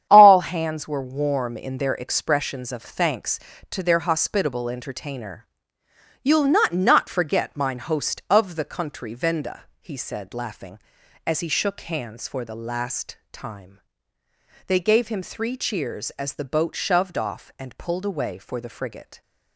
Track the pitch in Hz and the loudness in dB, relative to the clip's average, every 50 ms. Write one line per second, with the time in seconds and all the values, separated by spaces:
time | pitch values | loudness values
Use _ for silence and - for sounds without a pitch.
0 | _ _ 202 214 208 202 190 185 165 147 170 165 160 160 156 151 - - 147 139 | _ _ 12 12 12 12 12 8 4 0 -4 -2 -2 -2 -4 -6 -6 -4 -4 -4
1 | 131 127 131 139 147 147 143 135 123 117 120 110 - 131 131 131 139 135 123 - | -4 -6 -4 -2 0 0 0 0 -2 -4 -6 -6 -6 -6 -4 -2 0 0 0 -2
2 | 127 - - - - - 151 143 - - - 127 127 - 131 113 - - - - | -4 -4 -4 -4 0 0 0 0 0 -4 -8 -8 -8 -8 -10 -10 -10 -14 -2 0
3 | 175 160 127 110 - - - - - - - - - _ - - 175 175 170 170 | 0 0 0 -4 -6 -8 -8 -8 -10 -20 -20 -20 -16 _ -8 -2 2 2 2 2
4 | 151 175 160 156 - - - 208 175 147 123 123 120 120 123 123 - 143 127 - | 4 0 0 0 0 0 0 0 0 0 -2 -2 -4 -2 -4 -6 -8 -10 -10 -10
5 | - 147 139 127 113 98 90 104 - _ _ _ _ _ _ _ _ _ _ _ | -10 -8 -8 -8 -8 -8 -10 -12 -16 _ _ _ _ _ _ _ _ _ _ _
6 | _ _ _ _ _ 254 311 311 285 277 302 403 440 - 170 185 185 226 302 269 | _ _ _ _ _ 2 4 4 4 4 4 4 2 2 0 0 4 6 4 4
7 | - - - 185 170 143 196 175 113 - _ 147 143 131 127 123 - - 160 147 | 4 0 -2 -2 0 2 0 0 0 -2 _ -2 -2 -2 -2 -4 -4 -2 -2 -2
8 | - - - - _ _ 190 214 208 190 170 160 143 _ - - 170 147 - - | -2 -6 -8 -8 _ _ 4 4 4 2 -6 -6 -6 _ -4 -6 -6 -6 -6 -8
9 | 135 110 113 123 - 165 170 160 135 - - - - _ _ _ _ - 147 127 | -10 -10 -6 -2 -2 -2 0 -2 -4 -6 -10 -12 -18 _ _ _ _ -10 -10 -10
10 | - - 123 107 98 - - 120 120 113 - - 101 90 95 113 _ _ _ _ | -8 -8 -8 -8 -8 -8 -8 -8 -8 -8 -10 -12 -14 -14 -14 -18 _ _ _ _
11 | _ _ _ _ _ 165 160 - 170 160 - - - 202 196 - - - 170 147 | _ _ _ _ _ -4 -2 -2 -2 -2 -2 0 -2 -2 -4 -4 -8 -6 -6 -6
12 | 120 113 107 117 - - - 135 120 113 110 113 117 117 120 120 120 120 - - | -4 -8 -10 -12 -12 -8 -6 -6 -6 -6 -8 -8 -6 -4 -4 -4 -4 -4 -6 -8
13 | - - - _ _ _ - - - 117 107 101 95 92 98 _ _ _ _ _ | -8 -10 -14 _ _ _ -16 -12 -10 -10 -10 -12 -16 -20 -20 _ _ _ _ _
14 | _ _ _ _ _ _ _ _ _ _ _ - _ - 185 185 180 214 214 240 | _ _ _ _ _ _ _ _ _ _ _ -20 _ 0 0 2 4 4 4 4
15 | 233 - 233 196 185 - - - 220 240 254 254 - - 220 175 139 120 101 104 | 4 0 -4 -6 -6 -8 -8 -6 -4 -4 -4 -4 -6 -4 -4 -4 -4 -4 -6 -8
16 | 104 - - - 139 139 - - 143 135 - 156 165 165 - - - - 185 175 | -8 -10 -8 -8 -8 -8 -6 -8 -6 -2 0 0 0 0 -2 -6 -2 2 2 2
17 | 190 185 170 131 110 104 95 - - - _ - 135 127 - - - - 175 185 | 2 0 -4 -4 -4 -4 -4 -8 -16 -20 _ -12 -12 -12 -12 -8 -4 -4 -4 -2
18 | 180 208 180 151 123 107 90 95 - - - 120 113 117 - - 135 117 98 - | -2 -4 -4 -2 -4 -4 -6 -10 -10 -8 -8 -6 -6 -8 -8 -8 -8 -8 -8 -12
19 | - _ - - _ _ _ _ _ _ _ | -18 _ -20 -20 _ _ _ _ _ _ _